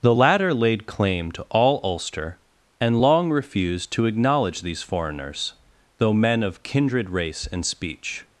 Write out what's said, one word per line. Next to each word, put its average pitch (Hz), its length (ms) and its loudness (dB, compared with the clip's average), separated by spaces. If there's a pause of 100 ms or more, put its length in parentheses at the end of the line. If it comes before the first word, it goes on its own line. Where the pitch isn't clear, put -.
The 120 140 6
latter 165 420 4
laid 113 320 0
claim 90 460 -2
to - 180 -12
all 127 320 2
Ulster, 82 560 -6 (400)
and 117 240 2
long 160 300 4
refused 92 600 -2
to 113 120 0
acknowledge 113 560 0
these 85 220 -8
foreigners, 76 720 -6 (420)
though 110 160 2
men 113 300 2
of 95 200 -6
kindred 127 460 0
race 87 380 -4
and 87 180 -6
speech. - 600 -8 (140)